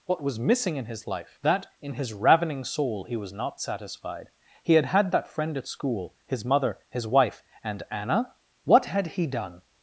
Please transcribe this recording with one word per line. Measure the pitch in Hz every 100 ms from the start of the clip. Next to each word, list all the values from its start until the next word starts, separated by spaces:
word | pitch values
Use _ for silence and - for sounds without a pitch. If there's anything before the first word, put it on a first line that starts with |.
What | - 180
was | 139 113
missing | 127 247 185 147
in |
his | 113 113
life, | - 92 - _
that, | 147 190 - _
in | 143
his | 120 123
ravening | 104 120 160 170 139
soul, | 120 - 135 104
he | - 117
was | 98
not | 98 131 -
satisfied? | - 104 101 - 90 87 87 _ _ _
He | -
had | 160
had | 135 190 190
that | 170 -
friend | - 156 143
at | -
school, | - 139 107 90 _
his | _ 123
mother, | 113 139 131 - _
his | 127
wife, | 110 131 117 - _ -
and | 110 101 -
Anna? | 104 104 175 254 _ _ _
What | - 240
had | - 190 175
he | - 160
done? | 123 95 87 _ _